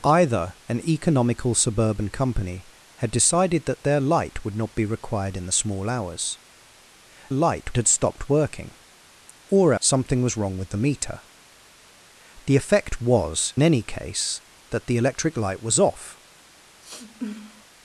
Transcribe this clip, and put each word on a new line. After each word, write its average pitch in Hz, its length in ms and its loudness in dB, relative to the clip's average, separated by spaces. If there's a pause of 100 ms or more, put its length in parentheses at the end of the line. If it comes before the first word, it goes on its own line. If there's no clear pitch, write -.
Either 131 520 2 (120)
an 117 140 -2
economical 127 720 2
suburban 110 560 0
company 95 560 -4 (300)
had 117 160 -4
decided 170 560 2
that 127 160 -4
their 147 160 2
light 135 440 0
would 104 120 -6
not 110 180 -4
be 113 120 0
required 98 520 -4
in 92 80 -8
the 90 60 -6
small 101 380 -2
hours, 95 500 -6 (920)
light 135 460 0
had 117 100 2
stopped - 440 0
working, 143 480 -2 (680)
or 180 340 6
something 131 420 0
was 123 140 0
wrong 98 220 -2
with 92 140 -8
the 107 120 -2
meter; - 380 -4 (1200)
the 135 120 4
effect - 420 0
was 104 600 0
any 147 220 4
case - 600 -8 (280)
that - 180 -4
the 120 100 0
electric 135 400 -2
light 95 240 -4
was 113 180 0
off. - 400 0 (1600)